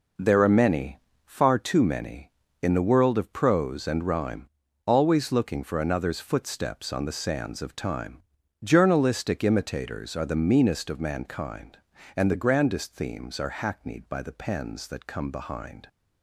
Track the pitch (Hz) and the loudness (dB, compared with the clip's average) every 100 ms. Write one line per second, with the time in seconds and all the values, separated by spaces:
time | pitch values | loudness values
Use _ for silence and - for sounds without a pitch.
0 | _ - 95 101 101 104 120 78 67 - | _ -2 4 6 8 6 6 2 -4 -12
1 | _ _ _ - 135 127 - 175 98 64 | _ _ _ 2 2 4 2 2 2 0
2 | 57 62 71 _ _ _ 87 90 92 127 | -6 -14 -18 _ _ _ 0 2 4 4
3 | 127 110 92 - 135 92 67 69 - 80 | 4 0 -4 -2 2 2 -2 -6 -4 -2
4 | 87 82 67 55 - _ _ _ - 123 | -2 -2 -4 -10 -16 _ _ _ 2 2
5 | 156 156 - 123 - 69 69 82 80 90 | 4 2 0 -2 -2 -8 -4 -2 0 0
6 | 87 80 - 143 - - 65 - - 64 | -2 -4 -4 -4 -4 -8 -8 -8 -8 -6
7 | 73 - - 73 57 - - - 104 67 | -6 -4 -4 -4 -6 -10 -10 -8 -6 -6
8 | 55 60 _ _ _ _ 107 165 185 165 | -8 -14 _ _ _ _ 4 6 6 4
9 | 131 117 - 90 104 107 - 73 62 53 | 2 0 -4 0 2 2 0 -8 -6 -10
10 | 57 82 78 80 80 131 117 80 - 71 | -8 -6 -2 0 4 4 4 0 -6 -6
11 | 78 69 65 - 71 55 55 - _ _ | -6 -6 -8 -8 -8 -10 -18 -20 _ _
12 | - - 95 87 123 135 143 90 - - | -12 -2 0 2 2 2 2 -2 -8 -8
13 | 65 55 64 - 69 - 110 - 64 57 | -8 -8 -12 -8 -8 -4 -6 -6 -12 -12
14 | - 67 65 - - 87 60 55 - 65 | -10 -10 -10 -10 -6 -6 -6 -10 -12 -12
15 | - - 71 69 - 60 - - - _ | -10 -8 -6 -8 -10 -10 -12 -18 -20 _
16 | _ _ | _ _